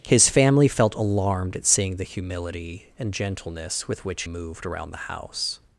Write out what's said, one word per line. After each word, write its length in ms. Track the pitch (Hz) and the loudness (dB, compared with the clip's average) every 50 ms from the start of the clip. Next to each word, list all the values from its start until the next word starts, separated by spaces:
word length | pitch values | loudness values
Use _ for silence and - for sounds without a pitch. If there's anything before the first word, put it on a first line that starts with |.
| - | 4
His 220 | - - 117 - - | 4 6 6 6 6
family 380 | - 143 135 135 139 143 147 | 6 6 6 8 8 8 6
felt 280 | 131 - - 117 107 - | 6 6 4 2 2 2
alarmed 600 | - 110 104 101 101 95 98 95 92 92 92 90 | 0 0 2 2 2 2 0 0 0 -2 -6 -6
at 100 | - - | -2 2
seeing 300 | - - - 98 95 92 | 2 2 2 2 -2 -2
the 80 | 90 92 | -6 -8
humility 840 | - - - 90 90 90 87 87 87 85 85 85 85 85 - - _ _ - | -8 -6 -8 -8 -6 -8 -8 -8 -8 -8 -10 -10 -10 -12 -14 -16 _ _ -8
and 140 | 127 107 98 | -8 -6 -4
gentleness 760 | - 101 98 95 - - 85 82 82 80 80 - - - | -4 -4 -4 -4 -6 -8 -10 -10 -10 -8 -6 -8 -8 -6
with 160 | - - - - | -6 -8 -6 -6
which 200 | 95 90 - - | -8 -8 -6 -8
moved 420 | 85 85 87 85 82 80 - - | -8 -8 -8 -10 -10 -12 -10 -8
around 260 | 90 85 82 80 82 | -8 -8 -8 -10 -12
the 60 | 82 | -12
house. 640 | 82 - - - - - - - - - - - - _ _ _ | -12 -10 -10 -10 -10 -12 -12 -8 -6 -6 -6 -6 -10 _ _ _